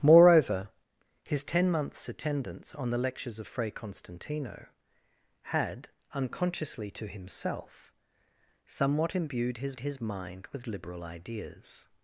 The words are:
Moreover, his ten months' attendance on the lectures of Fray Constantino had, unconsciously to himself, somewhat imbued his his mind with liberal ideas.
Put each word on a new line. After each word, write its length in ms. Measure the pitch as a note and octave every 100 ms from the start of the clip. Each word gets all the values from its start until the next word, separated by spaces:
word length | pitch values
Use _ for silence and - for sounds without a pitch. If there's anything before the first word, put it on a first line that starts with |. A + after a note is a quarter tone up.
Moreover, 640 | C#3+ E3 F3 E3+ C3+ F#2+ F#2+ _ _ _ _ _
his 200 | - D3
ten 260 | - E3+ F3+
months' 400 | E3 C#3 - -
attendance 640 | - D3+ C#3+ G#2 F2 -
on 160 | - B2
the 80 | A#2+
lectures 420 | B2+ - B2+ G#2+
of 80 | G#2
Fray 220 | - A2+
Constantino 960 | - G#2+ - - F#2 - D3+ B2 F2+ - _ _ _ _ _ _ _
had, 460 | - D#3 G2 G#2 - _ _
unconsciously 760 | C#3 B2+ - F3+ - D3 - G#2
to 160 | - G#2
himself, 840 | G2 F#2 - F#3 A2+ - - - _ _ _ _ _ _ _ _
somewhat 500 | - C#3 D3 E3 F#3
imbued 420 | D#3 A#2+ B2 A#2+
his 220 | C#3 C3
his 220 | C#3+ C#3
mind 460 | A2+ G2+ F#2 F#2 -
with 140 | C3+ A#2+
liberal 380 | G2+ F#2 F2
ideas. 840 | E2+ E2+ F2+ A2+ D#2+ - - - - _